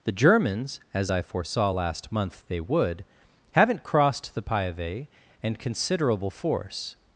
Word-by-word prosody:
The 110 - +1
Germans, 135 - +4
as 95 0 -1
I 95 -2 +1
foresaw 95 +4 -1
last 90 0 -3
month 100 -5 -3
they 90 -2 -3
would, 85 +1 0 0.5
haven't 245 +2 +6
crossed 145 -4 +2
the 115 - -4
Piave 95 - -3 0.4
and 110 0 -3
considerable 115 - 0
force. - - -4
105 Hz, 135 wpm, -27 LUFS, 90-130 Hz, 0.5 s, haven't